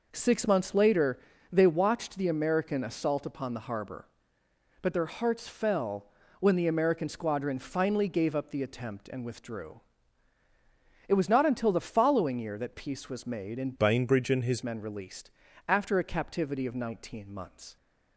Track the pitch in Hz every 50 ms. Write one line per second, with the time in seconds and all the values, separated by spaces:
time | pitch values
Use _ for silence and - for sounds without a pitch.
0 | _ _ - - - 240 233 - - 208 196 185 180 - - 196 208 220 220 175
1 | 147 135 123 - - _ _ _ _ _ - 180 190 180 151 165 190 208 233 233
2 | - - - 185 190 175 160 151 151 156 160 160 156 - 156 135 127 120 - -
3 | - 151 143 139 - 156 - - 135 127 120 110 - - 120 107 101 92 90 -
4 | - _ _ _ _ _ _ _ _ _ _ _ _ _ _ _ - 185 - 180
5 | 165 156 - - 233 233 233 233 - - - - - 214 196 156 123 104 101 101
6 | - _ _ _ _ _ _ _ - 202 185 180 170 165 160 160 160 165 165 165
7 | 165 147 - - 175 160 147 143 139 143 135 131 - - - 180 185 202 208 208
8 | 202 190 - 175 160 160 147 147 139 - - 143 135 131 - - 131 113 101 98
9 | _ - - 131 120 117 113 - - - 117 98 82 78 - 120 _ _ _ _
10 | _ _ _ _ _ _ _ _ _ _ _ _ _ _ _ _ _ _ _ _
11 | - - 196 196 185 - 220 262 302 320 254 - 233 220 180 170 - - - 226
12 | 233 277 285 247 175 139 127 123 113 107 104 104 120 120 - - - 147 135 -
13 | - - 135 117 - 123 120 110 95 101 117 123 131 131 127 - 107 104 113 123
14 | 127 117 135 135 123 - 131 131 117 123 123 110 - 120 117 110 101 110 104 104
15 | 95 92 - - - - _ _ _ _ _ - _ - 180 202 196 - 208 185
16 | 165 - - 170 151 - - 175 160 135 143 131 131 123 117 127 123 117 113 -
17 | - - - 110 101 101 101 98 90 - _ - - - - _ _ _ _ _
18 | _ _ _